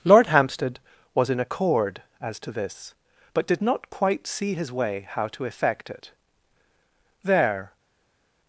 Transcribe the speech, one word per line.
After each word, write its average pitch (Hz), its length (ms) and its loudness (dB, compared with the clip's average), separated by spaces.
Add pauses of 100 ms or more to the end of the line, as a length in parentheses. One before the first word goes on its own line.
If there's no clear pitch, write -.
Lord 214 240 8
Hampstead 135 520 2 (340)
was 127 160 2
in 127 100 0
accord 120 600 -2 (180)
as 113 200 -10
to - 120 -12
this, 104 440 -10 (380)
but - 160 -2
did 170 120 0
not 233 300 -2
quite - 380 -4
see 202 260 -6
his 151 160 -8
way 104 440 -4
how 110 120 -2
to 127 180 -10
effect 117 460 -4
it. - 220 -16 (1120)
There 117 480 0 (760)